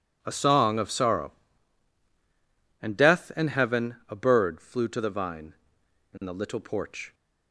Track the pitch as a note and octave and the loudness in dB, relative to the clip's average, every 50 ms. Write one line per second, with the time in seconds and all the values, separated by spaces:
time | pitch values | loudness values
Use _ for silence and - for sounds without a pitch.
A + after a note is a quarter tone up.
0 | _ _ _ _ _ A2 - - - C#3+ C#3+ C#3+ A#2+ G#2+ G#2+ A2 G#2 - - - | _ _ _ _ _ -10 -8 0 2 2 4 4 4 2 0 -2 -4 -4 -2 0
1 | C3 A#2 G#2+ E2+ C#2+ - _ _ _ _ _ _ _ _ _ _ _ _ _ _ | 0 0 0 0 -4 -8 _ _ _ _ _ _ _ _ _ _ _ _ _ _
2 | _ _ _ _ _ _ _ _ _ _ _ _ _ _ _ _ - A2 G#2 G2 | _ _ _ _ _ _ _ _ _ _ _ _ _ _ _ _ -10 -8 2 6
3 | C#3 D#3 F3+ F3 - - - D#3+ D#3+ D3 B2+ C#3 B2+ A2 B2 A#2 A#2 A#2+ A#2 - | 6 6 6 4 0 -10 -4 -2 -2 -2 0 0 0 2 0 -2 -2 -4 -8 -14
4 | _ - A2 G2 - B2+ B2+ A#2 G2+ F2 E2 - - - - B2 A#2 A2 - B2 | _ -16 -14 -2 2 4 4 6 4 2 -2 -8 -18 -8 -4 -4 -4 -2 -4 -4
5 | A2 G#2+ F#2+ G2+ F#2+ F2 E2+ D#2 D#2 D#2+ D#2+ _ _ _ _ _ _ _ _ _ | -4 -4 -4 -4 -6 -6 -8 -12 -14 -18 -20 _ _ _ _ _ _ _ _ _
6 | _ _ - G2 G2 F#2 F2+ F#2+ G#2 - - A2+ - - - G2+ E2 - - - | _ _ -16 -12 -10 -10 -6 -6 -6 -6 -6 -8 -8 -6 -6 -6 -6 -6 -10 -14
7 | - - _ _ _ _ _ _ _ _ | -14 -14 _ _ _ _ _ _ _ _